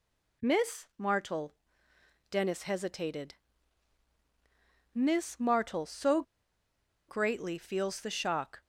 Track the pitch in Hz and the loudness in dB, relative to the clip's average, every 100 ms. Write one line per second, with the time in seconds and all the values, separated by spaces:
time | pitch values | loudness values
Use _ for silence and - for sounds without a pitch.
0 | _ _ _ _ 233 359 466 - - - | _ _ _ _ 4 4 2 -4 -16 -6
1 | 202 202 196 160 151 _ _ _ _ _ | 0 0 0 -4 -4 _ _ _ _ _
2 | _ _ _ 196 190 175 - 190 185 - | _ _ _ 0 0 -2 -2 -2 -4 -4
3 | 165 147 143 - _ _ _ _ _ _ | -4 -4 -10 -16 _ _ _ _ _ _
4 | _ _ _ _ _ _ _ _ _ 233 | _ _ _ _ _ _ _ _ _ 0
5 | 269 339 - - 240 233 220 175 151 - | 2 2 0 -2 2 2 2 -4 -6 0
6 | 277 311 285 _ _ _ _ _ _ _ | 4 4 0 _ _ _ _ _ _ _
7 | _ 214 214 233 185 170 - 190 196 - | _ 0 0 0 -4 -6 -4 -2 -2 -4
8 | 214 - 185 160 135 - | -6 -4 0 0 -2 -12